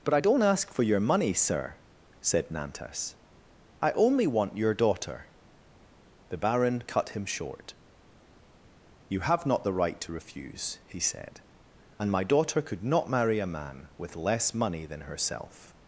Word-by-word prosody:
"But 150 - 0
I 145 - +7
don't 210 - +5
ask 195 0 +3
for 125 - +2
your 105 -3 +3
money, 105 - +3
sir," - - +2 0.4
said - - +2
Nantas, 75 -4 -6 0.7
"I - - +3
only 245 +2 +4
want 105 -5 0
your 110 0 +2
daughter." 105 -4 0 1.0
The - - -7
baron 120 +2 +1
cut - - -1
him 105 -2 -7
short. - - -7 1.3
"You 95 -1 -3
have 170 0 +1
not 130 - +1
the 100 - 0
right 90 -2 -1
to 85 - -7
refuse," 80 - -7
he - - -12
said, - - -2 0.6
"and 105 -1 -1
my 95 -1 +2
daughter 155 +7 +3
could 145 - -9
not 160 +8 +1
marry 115 -4 +2
a 100 - -2
man 75 -3 -10
with 85 0 -10
less 115 +8 +1
money 100 -9 -2
than 75 0 -12
herself. 70 - -4
110 Hz, 160 wpm, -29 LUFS, 90-145 Hz, 1.3 s, I